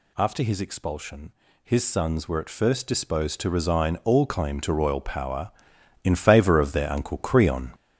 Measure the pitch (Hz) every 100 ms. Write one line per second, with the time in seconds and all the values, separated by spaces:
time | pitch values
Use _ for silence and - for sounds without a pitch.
0 | _ - 104 - 113 98 95 - 82 76
1 | - 73 76 _ _ _ _ 120 - -
2 | 82 80 - 80 - - 110 127 - 117
3 | - 80 78 - - 87 82 82 80 85
4 | - 131 139 - 76 71 - 78 76 69
5 | - 76 65 67 92 _ _ _ _ _
6 | 92 87 - 110 95 80 71 71 73 73
7 | - 78 - 131 92 65 65 - _